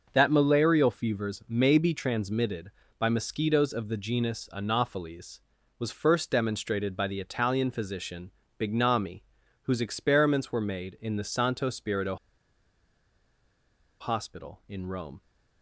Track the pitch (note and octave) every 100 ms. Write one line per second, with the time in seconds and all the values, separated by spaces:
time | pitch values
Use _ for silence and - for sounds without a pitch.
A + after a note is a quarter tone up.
0 | _ C3 C3+ D3 C#3+ D3 D#3+ D#3+ C3 -
1 | A#2 G2+ G2+ G2+ - A#2 C3 D#3 E3+ D3+
2 | C3+ A2+ G#2 A2 A#2 F2 F2+ _ _ _
3 | A2+ A#2 - - D#3 D3 C#3+ A2+ G#2+ A2
4 | G#2 A#2+ A#2 A2+ - G2 G2+ A2+ A#2+ F#2+
5 | E2 E2 - - _ _ _ _ A#2 -
6 | D3+ E3 - B2 A2+ G#2 - G#2 G2+ F#2
7 | G2 G2 F#2 - B2 C3 C3 A#2+ G2 F#2+
8 | - F2 F2+ _ _ _ G#2+ A2+ B2 A#2+
9 | F#2 F#2 _ _ _ _ - A#2+ A#2 -
10 | - C#3+ D3+ C#3 B2+ A#2+ G#2 F#2 F#2 -
11 | A2+ G#2 G#2 - B2 B2+ C3 - - G2
12 | F#2+ F#2 _ _ _ _ _ _ _ _
13 | _ _ _ _ _ _ _ _ _ _
14 | - A2 - - - - _ G2 F#2 F#2
15 | D#2+ D2+ _ _ _ _